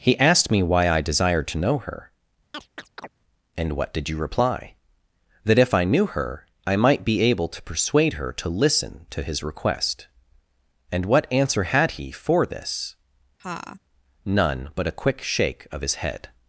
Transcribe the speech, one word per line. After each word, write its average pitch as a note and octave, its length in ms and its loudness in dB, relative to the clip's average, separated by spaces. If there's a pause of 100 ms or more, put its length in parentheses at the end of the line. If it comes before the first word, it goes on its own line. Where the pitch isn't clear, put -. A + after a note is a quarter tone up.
"He - 160 4
asked D#3+ 320 4
me G2+ 140 4
why F2 260 4
I D#2+ 120 4
desired D#2+ 480 0
to D#2 100 -4
know A2+ 180 2
her." - 340 -10 (1400)
"And E2 180 -2
what C#2 200 -4
did D#2 160 -4
you D#2 80 -4
reply?" G2 560 -2 (720)
"That G#2+ 160 6
if B2 160 6
I F2+ 100 4
knew D#3+ 220 4
her C2+ 400 -6 (180)
I F#2+ 100 2
might A#2 300 2
be A2 160 2
able G2+ 280 2
to - 120 -12
persuade - 540 0
her B1+ 180 -6
to - 160 -6
listen G#2 600 0
to - 120 -6
his C#2+ 220 -4
request." - 640 -4 (840)
"And F2+ 160 -2
what B2+ 280 2
answer C3 320 2
had D3 340 2
he C#2 140 -10
for D#3+ 320 0
this?" - 500 -10 (1300)
"None D2 480 0
but E2+ 140 -2
a - 140 -8
quick - 200 0
shake - 480 -2
of C#2+ 120 -8
his - 200 -4
head." - 280 -6 (180)